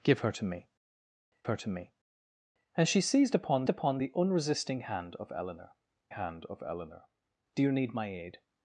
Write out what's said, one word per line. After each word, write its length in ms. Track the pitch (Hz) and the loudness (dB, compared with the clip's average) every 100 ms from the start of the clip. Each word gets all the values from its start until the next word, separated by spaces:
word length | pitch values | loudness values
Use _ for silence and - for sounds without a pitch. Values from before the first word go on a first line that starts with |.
Give 180 | - 131 | 4 4
her 100 | 113 | 2
to 140 | - | -2
me 200 | 98 87 - _ _ _ _ _ _ _ - | -4 -6 -12 _ _ _ _ _ _ _ -4
her 100 | 107 | -4
to 140 | 110 | -4
me." 200 | 90 90 _ _ _ _ _ _ _ _ - | -8 -10 _ _ _ _ _ _ _ _ 2
And 100 | 165 | 4
she 140 | - | 4
seized 340 | - 277 269 | 4 4 4
upon 300 | 190 - 135 131 | 2 2 2 2
upon 300 | 185 143 135 | 2 0 0
the 160 | 131 | -2
unresisting 680 | 170 185 180 147 147 - 131 | 2 2 2 2 -2 -2 -4
hand 360 | - 98 87 - | -4 -6 -6 -10
of 160 | - | -8
Eleanor 400 | - 90 85 90 _ _ _ _ | -6 -6 -8 -16 _ _ _ _
hand 380 | - 90 82 - | -8 -6 -8 -12
of 160 | 87 | -10
Eleanor. 420 | - 85 80 82 _ _ _ _ _ | -8 -8 -10 -14 _ _ _ _ _
"Do 80 | - | 0
you 80 | 139 | 2
need 240 | 135 127 | 2 -2
my 140 | 113 107 | -4 -6
aid?" 320 | 92 85 - _ _ | -8 -12 -16 _ _